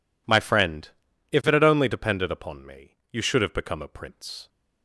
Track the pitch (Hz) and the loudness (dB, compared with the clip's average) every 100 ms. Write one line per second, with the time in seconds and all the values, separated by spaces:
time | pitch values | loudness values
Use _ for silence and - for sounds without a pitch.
0 | _ _ - 110 - 110 90 78 - _ | _ _ 2 2 4 2 2 -2 -14 _
1 | _ _ _ 151 151 151 156 151 127 104 | _ _ _ 0 2 4 6 4 0 -2
2 | 110 98 90 80 87 71 67 67 69 _ | -2 -2 -2 -4 -8 -14 -18 -20 -20 _
3 | _ 117 - 107 98 - - 80 71 - | _ -6 -2 0 0 -4 -6 -10 -10 -14
4 | 67 _ - - - _ _ _ | -18 _ -16 -16 -20 _ _ _